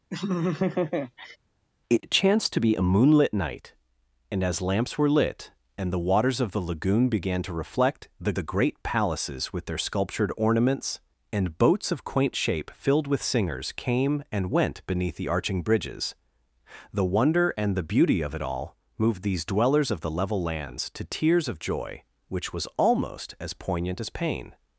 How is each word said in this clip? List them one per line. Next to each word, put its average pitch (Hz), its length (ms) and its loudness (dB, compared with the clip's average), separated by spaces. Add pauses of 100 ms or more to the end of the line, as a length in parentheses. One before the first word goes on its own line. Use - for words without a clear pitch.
(1900)
It - 220 2
chanced 202 440 2
to - 80 2
be 113 140 4
a - 60 0
moonlit 127 500 6
night, 80 440 -4 (560)
and 95 120 0
as 90 160 0
lamps 98 380 0
were 147 120 4
lit 143 420 0 (260)
and 92 160 0
the 90 60 0
waters 110 420 4
of 107 120 -2
the 101 80 0
lagoon 95 480 2
began 92 340 0
to 92 100 -6
reflect 127 540 -2 (120)
the 92 140 -2
the 87 100 -2
great 101 380 0
palaces 78 720 -2
with 87 140 -6
their 80 100 -4
sculptured 98 600 -2
ornaments, 117 600 2 (320)
and 92 280 -2
boats 165 320 4
of 151 120 -2
quaint 135 320 0
shape 82 360 -2
filled 143 360 0
with 139 140 0
singers 85 520 -2
came 139 580 0
and 98 200 -2
went 139 360 0
beneath 90 300 -2
the 82 120 -4
arching 92 320 -2
bridges, 78 540 -2 (760)
the 101 140 0
wonder 147 540 2
and 104 160 0
the 90 80 0
beauty 110 380 2
of 73 140 -4
it 76 60 -6
all 67 340 -6 (220)
moved 110 260 0
these 95 220 -2
dwellers 127 460 2
of 85 100 -2
the 85 100 -4
level 92 320 -2
lands 78 460 -6
to - 160 -10
tears 160 420 0
of 95 120 -6
joy 64 440 -6 (240)
which - 260 -6
was 85 220 -4
almost 139 640 0
as - 140 -8
poignant 90 480 -4
as 90 80 -6
pain. 85 460 -6 (240)